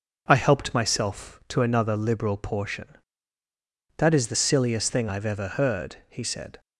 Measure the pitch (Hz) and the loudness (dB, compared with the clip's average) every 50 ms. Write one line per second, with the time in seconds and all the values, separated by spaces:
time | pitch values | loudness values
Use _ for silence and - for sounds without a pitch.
0 | _ _ _ _ _ - 147 - - - 143 - - - - 123 110 - - - | _ _ _ _ _ 4 4 4 6 4 4 4 2 -4 -2 0 0 0 0 0
1 | 113 101 - - - - - - _ _ - 135 123 117 117 117 110 110 107 104 | -2 -4 -4 -8 -16 -18 -20 -20 _ _ 0 0 0 2 2 2 2 2 0 0
2 | 107 117 117 104 110 107 101 101 - - 113 101 101 - - - - _ - _ | 0 0 0 0 0 -2 -2 -4 -4 -4 -4 -4 -4 -6 -8 -12 -12 _ -20 _
3 | _ _ _ _ _ _ _ _ _ _ _ _ _ _ _ _ _ _ _ - | _ _ _ _ _ _ _ _ _ _ _ _ _ _ _ _ _ _ _ 2
4 | 147 165 160 143 117 - 120 - - - 156 135 127 120 113 107 - - - 131 | 4 4 4 4 2 2 -2 -2 2 2 2 2 2 2 0 0 -2 0 -2 -2
5 | 113 107 98 101 104 110 104 101 101 92 - - 143 131 107 92 71 - - - | -2 -2 -4 -4 -2 -4 -4 -4 -6 -6 -2 0 0 0 0 -2 -6 -10 -12 -18
6 | _ _ - - 117 - - - - - - - _ _ _ | _ _ -12 -8 -6 -6 -6 -8 -10 -14 -16 -20 _ _ _